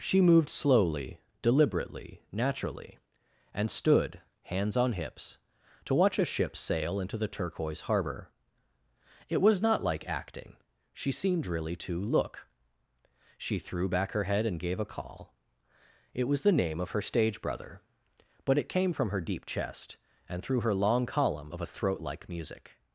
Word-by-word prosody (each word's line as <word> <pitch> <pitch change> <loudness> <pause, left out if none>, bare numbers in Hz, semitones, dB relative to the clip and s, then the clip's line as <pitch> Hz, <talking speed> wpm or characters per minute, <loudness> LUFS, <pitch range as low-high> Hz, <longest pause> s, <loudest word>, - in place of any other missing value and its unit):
She 190 - +3
moved 165 -4 +7
slowly, 85 - +3 0.2
deliberately, 135 +5 +1
naturally, 130 +7 -3 0.6
and 105 +2 -1
stood, - - +3 0.2
hands 100 +3 -2
on 125 -1 +3
hips, 80 -8 -7 0.5
to - - +1
watch - - +4
a - - +4
ship - - -1
sail 85 +5 0
into 95 +4 -4
the 110 -1 -1
turquoise 80 -6 -5
harbor. - - -2 1.0
It - - +1
was 205 -1 +6
not 225 0 +3
like 80 0 -2
acting, - - -7 0.4
she 140 - -2
seemed 180 0 0
really 80 -1 -3
to 85 0 -4
look. 100 - 0 0.9
She - - -2
threw 90 +2 -3
back 95 +2 0
her 105 - +1
head 100 +3 +1
and 90 -7 -2
gave 90 +3 -2
a 110 - 0
call. 65 - -12 0.8
It 125 +1 0
was 145 -1 +1
the 205 - +6
name 85 - +1
of 90 - -3
her 105 - 0
stage 110 0 +1
brother, - - -6 0.6
but 135 +1 +4
it 145 - 0
came 185 -1 +1
from 120 - 0
her 95 -1 -1
deep 85 - -5
chest - - -5 0.3
and 90 +1 -6
through 130 -2 +1
her 115 -3 +1
long 110 +6 +2
column 75 - 0
of 85 +2 -9
a 85 - -5
throat 95 -4 -1
like 80 +1 -7
music. 85 -4 -9
105 Hz, 165 wpm, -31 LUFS, 85-130 Hz, 1.0 s, moved